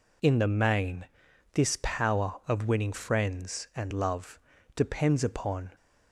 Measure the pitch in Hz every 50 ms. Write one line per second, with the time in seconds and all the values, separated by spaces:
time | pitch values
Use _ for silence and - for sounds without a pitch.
0 | _ _ _ _ - 151 131 120 107 104 104 104 110 110 107 101 95 90 90 90
1 | 90 - _ _ _ _ _ _ _ _ _ - 139 - - - - - - -
2 | 117 110 107 101 98 95 - - _ - 120 104 110 110 113 107 104 101 98 -
3 | - - 117 110 104 98 92 90 90 95 - - - _ _ 123 104 95 101 98
4 | 98 92 90 87 92 - - - _ _ _ _ _ _ _ - 135 - - -
5 | 147 151 147 135 127 113 - - - 107 95 92 92 92 - _ _ _ _ _
6 | _ _